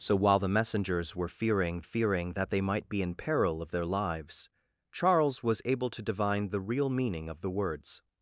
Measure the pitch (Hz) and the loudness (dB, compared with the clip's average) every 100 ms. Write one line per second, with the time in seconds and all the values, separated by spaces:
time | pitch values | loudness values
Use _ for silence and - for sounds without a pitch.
0 | - 101 101 98 95 104 113 104 95 87 | 2 4 6 6 4 2 2 -2 0 -2
1 | 85 90 85 - 113 101 87 85 - 117 | -2 -4 -6 -2 0 2 0 -2 -4 -2
2 | 110 92 87 92 95 98 98 101 - 104 | 0 0 -2 -4 0 0 0 -2 -2 -2
3 | 90 87 - 151 95 80 82 90 85 95 | -2 -4 -2 2 2 0 -4 -2 0 0
4 | 98 80 73 - - _ _ _ _ - | -2 -4 -6 -8 -8 _ _ _ _ 0
5 | 175 170 151 127 117 110 120 127 127 - | 2 4 2 2 0 0 0 0 -2 -4
6 | 107 98 104 101 101 98 95 127 139 131 | -6 0 0 2 0 -2 -2 -2 0 0
7 | 127 82 80 80 95 95 95 76 - - | 0 -2 -6 -6 -4 -2 -2 -4 -8 -12
8 | _ _ | _ _